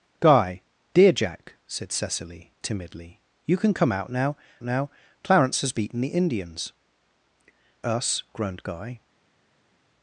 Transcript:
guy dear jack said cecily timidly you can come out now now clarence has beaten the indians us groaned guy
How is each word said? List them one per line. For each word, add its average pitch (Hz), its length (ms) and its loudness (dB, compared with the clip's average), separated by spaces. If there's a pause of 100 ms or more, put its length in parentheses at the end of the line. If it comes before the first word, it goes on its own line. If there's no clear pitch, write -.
(180)
guy 104 420 4 (320)
dear 185 180 8
jack 98 440 -6 (120)
said - 240 -10
cecily 90 680 -8
timidly 87 600 -8 (240)
you 180 120 2
can - 160 2
come 147 180 2
out 98 180 -2
now 131 280 -2 (240)
now 127 280 -4 (320)
clarence 143 380 4
has 135 120 -4
beaten 117 300 -4
the 131 80 -2
indians 117 640 -4 (1120)
us 120 380 -2 (100)
groaned 95 300 -6
guy 101 380 -10 (1000)